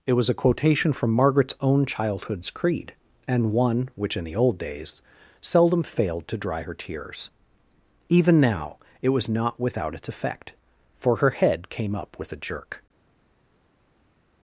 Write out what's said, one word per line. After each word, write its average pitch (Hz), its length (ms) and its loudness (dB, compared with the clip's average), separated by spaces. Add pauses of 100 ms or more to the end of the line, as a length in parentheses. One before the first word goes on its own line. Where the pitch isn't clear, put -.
it 131 60 2
was 120 160 2
a 123 40 2
quotation 147 600 2
from 113 200 0
Margaret's 135 480 4
own 139 240 2
childhood's 104 640 -4
creed, - 440 -4 (340)
and 120 260 0
one 123 420 0
which 101 220 -4
in 87 60 -4
the 80 120 -10
old 113 220 2
days 76 440 -10 (400)
seldom 175 420 4
failed 85 440 -4
to 117 100 -6
dry 82 260 -4
her 87 100 -10
tears. - 560 -12 (800)
Even 170 300 6
now 98 380 0 (240)
it 127 80 2
was 127 200 0
not 113 300 -2
without 85 360 -4
its - 140 -8
effect, - 440 -8 (440)
for 120 200 2
her 139 140 4
head 90 380 0
came 104 260 -4
up 87 220 -10
with - 160 -10
a 76 40 -10
jerk. - 460 -12 (1700)